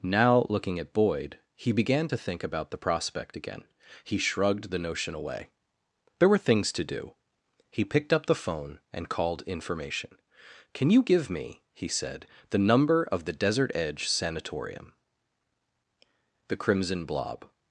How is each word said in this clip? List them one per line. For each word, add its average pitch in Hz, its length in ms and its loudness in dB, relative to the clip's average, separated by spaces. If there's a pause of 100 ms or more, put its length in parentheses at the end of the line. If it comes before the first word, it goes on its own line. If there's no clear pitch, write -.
Now, 117 460 4
looking 95 300 -2
at 73 140 -8
Boyd, 80 440 0 (180)
he - 160 -2
began 127 360 0
to 127 80 -4
think 90 260 -6
about 78 300 -6
the - 60 -8
prospect - 600 -4
again. - 280 -10 (400)
He 101 140 -2
shrugged 101 540 0
the 90 80 -4
notion 82 360 -6
away. 73 340 -8 (720)
There 185 100 8
were 202 160 4
things 110 280 4
to 85 120 -4
do. - 280 -8 (580)
He 107 140 -2
picked 147 280 0
up 160 140 2
the 160 80 4
phone 73 460 -6 (120)
and 85 160 -8
called 85 340 -2
Information. 82 760 -8 (560)
"Can 139 160 2
you 247 120 8
give 175 280 2
me," 71 320 -8 (100)
he 87 160 -6
said, - 380 -6 (240)
"the 101 80 2
number 143 460 6
of 85 200 -2
the 85 80 -4
Desert 107 420 0
Edge 76 340 -4
Sanatorium?" 78 840 -6 (1600)
The 98 80 -2
crimson 92 500 0
blob 67 400 -6 (240)